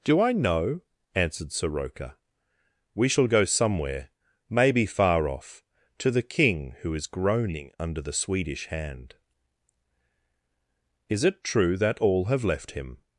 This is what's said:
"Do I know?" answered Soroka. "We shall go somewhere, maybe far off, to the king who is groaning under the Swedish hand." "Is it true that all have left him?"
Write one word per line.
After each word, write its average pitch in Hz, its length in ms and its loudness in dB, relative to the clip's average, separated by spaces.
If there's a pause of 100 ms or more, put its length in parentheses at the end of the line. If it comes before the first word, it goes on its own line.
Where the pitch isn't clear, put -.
"Do 151 160 4
I 240 120 4
know?" 117 500 0 (320)
answered 82 380 -2
Soroka. 69 640 -6 (800)
"We 113 120 2
shall 135 200 4
go 110 180 4
somewhere, 76 640 0 (400)
maybe 120 360 4
far 85 420 2
off, - 340 -10 (360)
to 131 120 0
the 120 120 2
king 80 580 0
who 80 140 -4
is 76 120 -4
groaning 92 720 -2
under 82 220 -4
the 69 140 -8
Swedish 87 540 -4
hand." 71 480 -10 (1900)
"Is 107 140 0
it 190 200 -2
true 92 340 2
that 110 220 0
all 92 260 2
have 123 180 -2
left 82 280 -4
him?" 65 260 -12 (200)